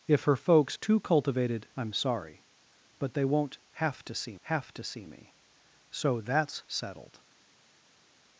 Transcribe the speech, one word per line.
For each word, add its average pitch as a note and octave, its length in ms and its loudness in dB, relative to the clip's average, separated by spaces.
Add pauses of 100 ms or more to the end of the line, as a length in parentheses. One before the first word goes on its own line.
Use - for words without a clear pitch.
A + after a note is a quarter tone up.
If D3 160 4
her C#3+ 120 6
folks D#3 420 4
too - 280 2
cultivated B2 760 0
I'm A2+ 160 -4
sorry. F2+ 520 -4 (540)
But C3 160 -4
they C#3 100 2
won't C#3+ 340 0 (140)
have - 320 -4
to A2+ 100 -12
see G#2 280 -10
have - 320 -6
to A2 100 -12
see G#2+ 220 -12
me. - 300 -20 (560)
So B2 300 0
that's C3+ 460 -2
settled!" - 540 -10 (1200)